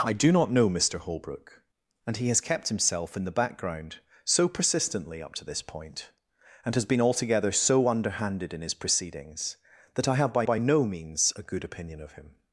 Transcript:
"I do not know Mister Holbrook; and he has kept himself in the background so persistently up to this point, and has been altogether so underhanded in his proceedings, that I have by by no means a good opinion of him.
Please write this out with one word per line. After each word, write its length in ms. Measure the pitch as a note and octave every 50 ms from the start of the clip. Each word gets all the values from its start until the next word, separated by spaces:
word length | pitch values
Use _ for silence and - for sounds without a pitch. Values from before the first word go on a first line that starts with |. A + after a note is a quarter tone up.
| -
"I 100 | A2+ A2
do 180 | G#2 B2+ D#3
not 180 | F3+ F3+ D#3 G2
know 180 | B2 B2+ A#2
Mister 300 | G2 F2+ F2 - - -
Holbrook; 640 | E2+ - F2+ E2 D#2 - D2+ C#2 - _ - - - _ _ _ _ _ _ _ _ _
and 100 | A#2 A2+
he 120 | G2+ B2 A#2+
has 120 | A#2 -
kept 280 | - - E3 - - -
himself 460 | A2+ G2 - - F#2 F2 E2+ - -
in 80 | G2+ F#2
the 160 | F#2 F2 A#2+
background 600 | A#2+ - - - - F#2 E2 D#2+ D#2 D#2+ - - _ _ _ - _
so 240 | - - - F3 F3
persistently 720 | - - E3+ - - E3 - - - G#2 D2+ D#2+ D#2+ D#2+
up 140 | D#2+ C#2 -
to 100 | - -
this 160 | D#2 D2+ -
point, 480 | - - - D#2 D#2 D#2 - - - - _ _ _ _ _ _ _ - - - -
and 80 | B2 A#2
has 120 | B2+ G#2
been 160 | - C3+ A#2+
altogether 500 | A#2 A#2+ B2 - C3 A2+ A#2 G#2+ F#2+ G2+
so 360 | - - - - C3+ C3 B2+
underhanded 640 | B2 A2+ A2+ G#2 G#2+ F#2+ - G#2+ G2+ G2 F#2 F2+ E2
in 120 | F2 D#2+ E2
his 100 | E2 -
proceedings, 840 | _ - F#2 - - F#2 E2+ - D2 C#2 D#2 - - - - - _ _ _ - - - _ _
that 140 | - B2+
I 80 | C#3 C3
have 180 | C3+ D3 B2+ -
by 140 | B2 A#2
by 140 | A2+ A#2 A2
no 240 | A#2 C3 D3+ D#3 C3
means 500 | G#2 F#2 E2 D#2+ D#2 D#2+ D2+ - - -
a 60 | -
good 220 | F#2+ - F#2 F2+ -
opinion 360 | D#2+ - - E2+ E2 D#2+ D2+
of 120 | D2+ D2
him. 240 | - - C#2+ D2+ D2 _ _ _